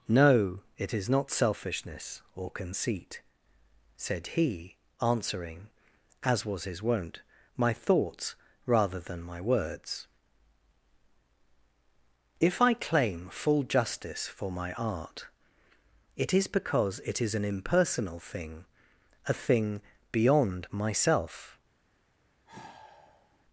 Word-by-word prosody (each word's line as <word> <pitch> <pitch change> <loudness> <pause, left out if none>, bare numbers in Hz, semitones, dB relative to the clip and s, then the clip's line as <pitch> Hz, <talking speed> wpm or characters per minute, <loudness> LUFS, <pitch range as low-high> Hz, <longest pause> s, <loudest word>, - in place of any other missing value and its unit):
"No, 115 -7 +6 0.2
it 100 - -4
is 105 0 -2
not 135 +1 +2
selfishness - - -1
or 95 -1 -7
conceit," 95 +1 -4 0.7
said - - -4
he, 105 - -1 0.2
answering, 100 -6 -2 0.5
as 125 -5 +2
was 100 -5 -4
his 90 -1 -7
wont, 110 -7 -1 0.4
my 120 -1 +3
thoughts - - 0 0.3
rather 100 -6 +3
than 90 -1 -9
my 85 0 -10
words. 115 +1 -1 2.3
"If 180 +7 +3
I 245 -1 +7
claim 105 - 0
full 150 +7 +2
justice 125 -3 -1
for 95 -2 -7
my 90 0 -5
art, 110 -8 -6 0.9
it - - -1
is 190 +1 +5
because 105 - 0
it - - -3
is 110 -2 0
an 105 - 0
impersonal 100 - +1
thing, 80 0 -10 0.6
a - - +2
thing 105 -3 +1 0.3
beyond 115 -7 +4
myself. 105 0 +1
105 Hz, 100 wpm, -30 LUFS, 90-125 Hz, 2.3 s, I